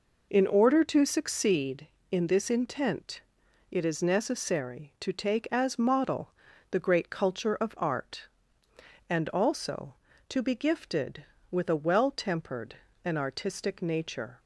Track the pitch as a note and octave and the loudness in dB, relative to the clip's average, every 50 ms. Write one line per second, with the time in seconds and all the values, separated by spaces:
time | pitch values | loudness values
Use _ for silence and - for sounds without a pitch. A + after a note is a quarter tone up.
0 | _ _ _ _ _ _ - G3+ F#3+ - - G3+ G#3+ B3 C#4+ D#4+ D4+ - - D4 | _ _ _ _ _ _ 4 4 4 6 4 6 6 6 6 4 2 4 4 2
1 | C#4+ - - D#4+ - - - - - A3 F#3 D3+ C3+ C3+ C3 C#3 D3+ _ _ _ | 4 4 0 -4 -4 -4 -6 0 2 2 2 2 0 -4 -6 -10 -12 _ _ _
2 | _ _ - F3+ F3 D#3+ F3+ G3 - - A#3+ A#3 B3 - - - C#4+ A#3 D#3 - | _ _ -2 0 2 2 2 0 2 0 0 0 0 -4 -4 -2 -2 -2 -2 -2
3 | - - - - _ _ _ _ _ _ _ _ _ _ - F#3 D#3+ E3 D3+ - | -6 -14 -16 -16 _ _ _ _ _ _ _ _ _ _ -4 -2 0 0 -2 0
4 | F3 F3 F3+ G#3 A3 - B3 - - - G3 D3+ B2+ B2 B2 B2+ D3+ - _ _ | 0 2 2 2 0 -2 -6 -6 -2 -2 -2 -2 -2 -4 -10 -12 -14 -18 _ _
5 | - G3 F#3 - - G3+ G#3 A3+ - - A#3 B3 C4 C4 - - A#3 B3 C4 C4 | -6 -6 -6 -2 0 0 0 0 -2 -2 0 0 0 0 0 0 2 2 2 2
6 | C4 - C#3+ - - _ _ _ _ - - - _ _ - F#3 - G3 F3+ E3+ | 2 0 -2 -4 -6 _ _ _ _ -20 -20 -20 _ _ -4 -2 2 4 4 4
7 | - _ - - G3+ F#3 F#3 - - A3 G#3+ - A3+ G#3+ - - F3 D3+ C3 - | 2 _ -2 0 0 0 0 0 -2 -2 0 0 -2 -4 -2 -2 -2 0 0 -2
8 | - _ - - - _ _ _ _ _ _ _ _ _ _ - - - - - | -6 _ -18 -18 -18 _ _ _ _ _ _ _ _ _ _ -20 -20 -20 -20 -20
9 | _ _ F3+ E3 D#3 - - F3 G#3 C#4+ - - - - C#3 - C#3+ C#3 - _ | _ _ 0 0 0 0 2 2 2 2 2 0 -6 -6 -6 -8 -10 -14 -16 _
10 | _ _ _ _ _ _ - C4+ A3 C4 B3+ - - D4+ E4 - - _ F#3 D#3 | _ _ _ _ _ _ -4 -2 0 0 -2 0 0 0 0 0 -2 _ -2 -2
11 | C3 C3 C3 - - - _ _ _ _ - F3+ E3+ F3+ E3 D3+ D3 E3+ F3 G#3 | -2 -2 -8 -16 -20 -20 _ _ _ _ -2 -2 0 0 0 0 2 2 4 4
12 | B3+ C#4 C4+ - - G#3 E3+ D#3+ - - C3 A#2+ A2 A2+ - - _ _ _ _ | 2 2 -2 -4 -4 -2 -2 -2 -4 -6 -8 -8 -8 -10 -16 -20 _ _ _ _
13 | _ F3+ D#3+ D3+ C#3 C3+ - - - G3 - - - G3+ F#3+ - F#3 E3 D#3+ D#3+ | _ -4 -2 -2 -2 -4 -6 -6 -6 -6 -8 -4 -6 -6 -4 -4 -4 -2 -2 -2
14 | D#3+ - - C3+ A2+ A2+ B2 - _ | -4 -6 -8 -8 -10 -10 -12 -20 _